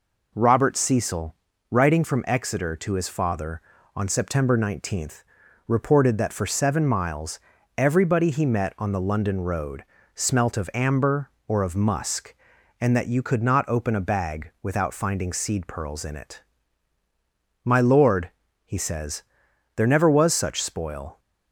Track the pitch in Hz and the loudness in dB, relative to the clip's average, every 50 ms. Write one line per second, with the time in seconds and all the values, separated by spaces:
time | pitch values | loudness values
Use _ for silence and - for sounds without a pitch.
0 | _ _ _ _ _ _ _ 104 113 120 127 123 139 123 - - - - 135 123 | _ _ _ _ _ _ _ 2 6 6 6 6 4 2 0 -2 0 0 0 0
1 | - - 90 82 80 80 - _ _ _ _ _ _ _ 110 120 131 151 160 165 | 0 -2 -4 -6 -6 -8 -12 _ _ _ _ _ _ _ 2 4 4 4 4 2
2 | 160 - 147 123 - - 123 123 - - - 98 92 82 80 - - - 98 92 | 2 0 -2 -4 -2 -2 -4 -2 -2 -6 -6 -4 -4 -4 -6 -6 -4 -4 -4 -4
3 | 90 - - - 92 87 85 78 78 80 82 82 _ _ _ _ _ _ _ - | -4 -6 -6 -4 -2 -2 -2 -4 -6 -8 -8 -10 _ _ _ _ _ _ _ -6
4 | 101 92 - 120 110 - - 139 135 123 123 113 110 101 98 71 - - 107 90 | -4 -4 -2 -4 -4 -2 0 0 2 2 2 2 2 -2 -4 -6 -6 -6 -6 -6
5 | 78 76 - - _ _ _ _ _ _ _ _ _ - 117 113 - - 147 143 | -6 -8 -12 -18 _ _ _ _ _ _ _ _ _ -2 -2 -2 2 4 4 6
6 | 131 127 110 101 110 - - - 104 - - - 143 139 139 160 156 139 117 95 | 6 4 2 2 -2 -4 -2 -6 -6 -4 -2 0 0 0 2 2 2 2 2 0
7 | 87 85 78 73 78 78 - - _ _ _ _ _ _ _ - 131 147 147 185 | 0 -4 -4 -6 -8 -10 -12 -14 _ _ _ _ _ _ _ 0 0 2 4 4
8 | 196 160 175 170 170 170 127 151 156 135 113 104 95 87 - - 104 104 98 95 | 2 4 2 2 2 0 0 0 0 2 2 2 0 -2 -4 -4 -4 -2 -2 -2
9 | 92 98 104 107 104 101 95 95 90 90 87 80 76 71 69 67 - _ _ _ | 0 0 0 0 0 -2 -2 -2 -2 -2 -2 -4 -4 -6 -8 -12 -14 _ _ _
10 | _ _ _ - - - 131 123 120 120 - 113 92 - - 117 127 135 139 131 | _ _ _ -6 -2 0 2 2 2 2 0 -2 -6 -4 -4 -2 0 0 2 2
11 | 131 139 139 143 139 _ _ _ _ - 110 104 98 90 82 101 104 107 95 71 | 2 2 0 -2 -4 _ _ _ _ -2 0 0 0 0 0 0 0 0 0 -2
12 | - - - - _ - _ _ _ _ _ _ _ _ _ _ 120 120 120 120 | -4 -6 -8 -8 _ -14 _ _ _ _ _ _ _ _ _ _ 0 2 2 2
13 | - - 120 131 123 - 135 107 113 127 127 139 - - 117 120 - 123 110 101 | 0 0 -2 -4 -2 -2 -2 0 2 2 2 2 2 0 -2 -2 0 0 -2 -2
14 | 90 95 107 98 87 80 78 78 76 - _ _ - 98 95 104 95 78 - - | 0 0 -2 -2 -2 -4 -6 -8 -12 -14 _ _ -8 -4 -2 -2 -2 -2 -4 -4
15 | 113 98 101 92 92 90 87 - - - 107 98 85 - - - 78 73 73 78 | -4 -4 -2 -2 -4 -4 -6 -6 -4 -4 -4 -4 -6 -8 -10 -10 -8 -8 -8 -10
16 | 80 78 73 71 - _ - - _ _ _ _ _ _ _ _ _ _ _ _ | -10 -10 -10 -12 -14 _ -20 -20 _ _ _ _ _ _ _ _ _ _ _ _
17 | _ _ _ _ _ _ _ _ _ _ _ _ _ 123 123 127 123 120 131 143 | _ _ _ _ _ _ _ _ _ _ _ _ _ 2 4 4 6 6 6 6
18 | 147 120 98 92 87 - _ _ _ _ _ _ _ _ 104 95 - - 85 78 | 6 6 4 2 -2 -6 _ _ _ _ _ _ _ _ -6 -6 -4 -6 -6 -6
19 | 78 73 - - _ _ _ _ _ _ _ _ _ _ _ - 110 120 139 156 | -6 -8 -10 -12 _ _ _ _ _ _ _ _ _ _ _ 0 2 4 4 4
20 | 170 160 143 147 156 170 - - - 78 - - - - _ 87 82 78 73 71 | 4 6 6 6 4 4 2 0 -2 -4 -4 -6 -8 -6 _ -6 -6 -6 -8 -10
21 | 69 69 - _ _ _ _ _ _ _ | -12 -12 -16 _ _ _ _ _ _ _